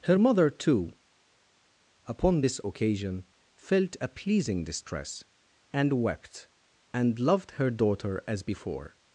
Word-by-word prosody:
Her 180 +2 +6
mother 195 - +6
too, 125 - +1 1.1
upon 175 -3 +2
this 135 -2 +1
occasion, 100 -3 -2 0.3
felt 190 -1 +1
a - - -2
pleasing 180 - -1
distress, 80 0 -7 0.5
and 140 0 +2
wept, 120 -4 -3 0.5
and 120 -2 +1
loved 185 +10 +2
her 130 -3 0
daughter 105 -4 0
as 105 -4 -4
before. 100 -1 -8
125 Hz, 120 wpm, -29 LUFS, 100-170 Hz, 1.1 s, Her